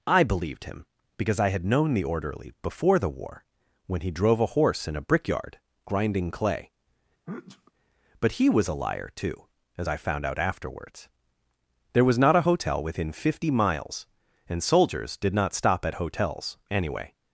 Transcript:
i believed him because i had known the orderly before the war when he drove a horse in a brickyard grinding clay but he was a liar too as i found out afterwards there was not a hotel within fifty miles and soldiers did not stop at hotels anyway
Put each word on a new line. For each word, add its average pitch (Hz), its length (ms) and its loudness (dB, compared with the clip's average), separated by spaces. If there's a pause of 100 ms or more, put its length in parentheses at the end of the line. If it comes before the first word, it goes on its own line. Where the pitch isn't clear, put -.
i 175 160 6
believed 87 400 -2
him - 220 -12 (320)
because 104 220 0
i 101 100 4
had 95 140 -2
known 139 300 2
the 98 100 2
orderly 73 500 -4 (100)
before 175 340 2
the 104 120 0
war 57 340 -10 (420)
when 90 160 -4
he 92 80 -2
drove 107 300 4
a 113 180 0
horse 147 300 2
in 78 80 -6
a 73 60 -4
brickyard - 580 -2 (260)
grinding 98 460 0
clay - 400 -2 (1500)
but 113 120 2
he 277 180 2
was 120 180 4
a 82 60 -4
liar 50 420 -6
too - 300 -6 (320)
as 87 120 -4
i 76 100 -2
found 73 280 -4
out 69 140 -4
afterwards - 680 -8 (840)
there 127 120 6
was 123 120 4
not 143 200 6
a 165 120 4
hotel 170 340 0
within 80 300 -4
fifty 156 400 -2
miles 98 560 0 (420)
and 85 140 -4
soldiers 147 540 2
did 98 160 0
not 101 220 0
stop 98 300 0
at 80 100 -2
hotels - 600 -4 (140)
anyway 73 440 -4 (180)